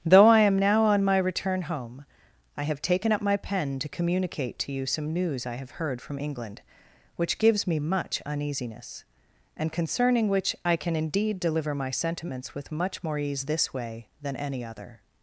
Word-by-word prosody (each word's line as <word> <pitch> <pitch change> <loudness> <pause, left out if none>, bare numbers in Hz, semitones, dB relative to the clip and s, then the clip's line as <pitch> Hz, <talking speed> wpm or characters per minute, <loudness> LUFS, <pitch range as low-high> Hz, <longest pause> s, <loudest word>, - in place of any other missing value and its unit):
"Though 190 +5 +10
I 225 -1 +9
am 205 -2 +5
now 205 +3 +4
on 205 -2 +4
my 195 -1 +4
return 185 0 0
home, 140 -5 -7 0.5
I 145 - -2
have 145 -1 -3
taken 185 +7 +1
up 210 - +2
my 200 -1 +2
pen 175 -9 -3
to 150 +3 -4
communicate 175 -5 -2
to - - -2
you 135 -1 -4
some 150 +3 -1
news 160 -8 -2
I 120 -1 -5
have 130 +1 -9
heard 145 -8 -4
from 145 - -8
England, 135 -7 -6 0.6
which 170 0 0
gives 220 -2 +4
me 165 -3 +1
much 175 +5 -1
uneasiness, 145 -6 -5 0.5
and 160 0 -2
concerning 225 +7 +2
which 195 -1 +1
I 170 -1 +4
can 165 +1 -3
indeed 190 +6 -1
deliver 160 -4 -1
my 135 -2 -3
sentiments 165 -3 -4
with 145 +1 -9
much 175 +6 -3
more 155 -2 -2
ease 140 -2 -2
this 155 +2 +1
way 115 -3 -7
than 140 -2 -5
any 140 -3 -4
other. 115 0 -12
160 Hz, 190 wpm, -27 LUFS, 140-190 Hz, 0.6 s, Though